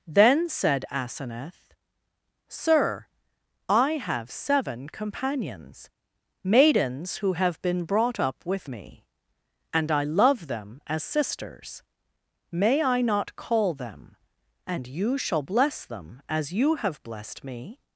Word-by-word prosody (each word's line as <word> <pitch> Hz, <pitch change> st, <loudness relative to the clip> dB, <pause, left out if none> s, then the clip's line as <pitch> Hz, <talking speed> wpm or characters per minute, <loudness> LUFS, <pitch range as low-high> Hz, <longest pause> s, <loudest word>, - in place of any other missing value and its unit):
Then 245 Hz, -, +6 dB
said 140 Hz, -, +1 dB
Aseneth, 130 Hz, +2 st, -7 dB, 0.7 s
"Sir, 320 Hz, -1 st, +2 dB, 0.6 s
I 285 Hz, +4 st, +5 dB
have 120 Hz, -, -4 dB
seven 150 Hz, -, -1 dB
companions, 210 Hz, -, -6 dB, 0.5 s
maidens 185 Hz, -, +4 dB
who 195 Hz, -3 st, 0 dB
have 180 Hz, -1 st, 0 dB
been 180 Hz, -1 st, -1 dB
brought 225 Hz, +7 st, +1 dB
up 130 Hz, +5 st, -2 dB
with 185 Hz, -4 st, -3 dB
me, 120 Hz, -8 st, -12 dB, 0.7 s
and 160 Hz, -1 st, +1 dB
I 145 Hz, -1 st, +2 dB
love 205 Hz, -, +3 dB
them 115 Hz, +1 st, -8 dB
as 155 Hz, +1 st, -2 dB
sisters: 300 Hz, -2 st, -4 dB, 0.7 s
may 220 Hz, -, +3 dB
I 250 Hz, -2 st, +2 dB
not 210 Hz, -4 st, 0 dB
call 215 Hz, -7 st, +1 dB
them, 115 Hz, -, -12 dB, 0.5 s
and 125 Hz, -, -4 dB
you 205 Hz, -, -1 dB
shall 160 Hz, -, 0 dB
bless 245 Hz, -, +1 dB
them 115 Hz, -, -12 dB
as 155 Hz, 0 st, -2 dB
you 280 Hz, +10 st, +3 dB
have 200 Hz, -, -4 dB
blessed 110 Hz, -2 st, -10 dB
me?" 135 Hz, -, -10 dB
175 Hz, 125 wpm, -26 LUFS, -, 0.7 s, Then